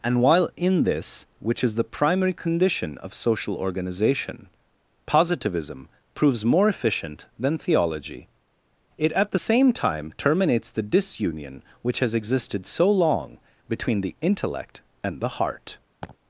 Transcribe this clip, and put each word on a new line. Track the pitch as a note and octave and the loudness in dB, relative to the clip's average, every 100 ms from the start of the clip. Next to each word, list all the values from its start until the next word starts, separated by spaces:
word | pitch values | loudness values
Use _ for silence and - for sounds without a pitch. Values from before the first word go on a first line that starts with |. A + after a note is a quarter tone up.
And | A#2+ B2 | 2 4
while | B2 F3 F3+ - | 6 4 2 0
in | F3+ F#3 | 2 4
this, | G#2 D#2 - - - _ | 2 0 -4 -8 -10 _
which | A2 A#2 | -4 0
is | B2 | 0
the | A2 | 0
primary | A2+ - D3+ F#3+ F#3 | -4 0 0 2 -2
condition | F3+ E3+ E3 F#3 - E2 D2 | -2 -4 0 0 0 -6 -8
of | F#2+ | -8
social | - A#2+ A2 - | -2 0 0 -2
organization, | D#2+ F#2+ F#2 F#2 F2+ A2 C#3 - - - _ _ _ _ _ - | -4 -4 -4 -4 0 0 0 -6 -12 -18 _ _ _ _ _ 0
Positivism, | - E3+ D#3 G#2 F2 D2+ C2+ C#2 _ _ | 2 2 0 -2 -2 -6 -12 -16 _ _
proves | - D3 A#2 | 2 2 4
more | A2 D#3 G#3 | 2 4 4
efficient | - A#2 - D#2 D2+ - - | 2 -2 -2 -6 -12 -18 -4
than | C3 D#3 | -4 -2
Theology, | - C#3 E2+ D#2+ B1+ C2 - _ _ _ _ _ _ - | 2 2 2 -2 -10 -16 -18 _ _ _ _ _ _ -4
it | D#3+ | -2
at | F3+ G3+ | 0 0
the | G3 | 0
same | - A#3 C4+ | 2 4 4
time | - A2+ D#2 D2+ - | 2 -2 -2 -8 -2
terminates | C#3+ E3+ F#3 A#2 - | 0 2 2 2 0
the | - | -6
disunion | G#2 G3+ - - G2 D#2 C#2+ C2+ _ _ | 0 0 0 -2 -2 -4 -10 -14 _ _
which | A#2+ - | -4 0
has | A#2+ | 0
existed | A2+ G#2+ B2+ - G2+ - | 0 0 -2 0 -4 -2
so | - F#3 | 2 4
long | G3+ D#3+ G#2+ C#2 A#2 _ _ - | 4 2 2 -4 -16 _ _ -6
between | A#2 - G#2+ | -4 0 0
the | F#2 - | -2 -2
intellect | E3+ G3+ G2 C#2 - - _ _ | -2 0 -2 -4 -8 -16 _ _
and | G2+ C#2+ | -6 -4
the | B2+ - | -6 -2
heart. | F2 - - - _ _ - - | -2 -2 -12 -16 _ _ -16 -14